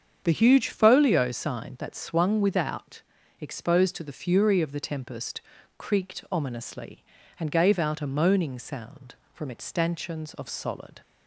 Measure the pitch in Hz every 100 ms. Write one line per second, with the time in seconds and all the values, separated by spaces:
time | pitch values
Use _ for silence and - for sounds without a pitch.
0 | _ _ - 160 233 269 - - 220 269
1 | 285 160 123 120 151 120 - 127 - -
2 | - 165 185 214 202 175 135 123 _ -
3 | _ _ _ _ 139 - - 175 185 -
4 | 143 - - 185 214 196 151 143 - 143
5 | 127 120 - - _ - _ _ - 202
6 | 185 - - 175 139 120 - - - -
7 | _ _ - - 156 165 185 196 151 151
8 | 143 139 175 196 156 123 - 131 110 117
9 | 123 - _ - 143 120 - - 170 170
10 | - 160 156 - 135 - 120 101 - -
11 | _ _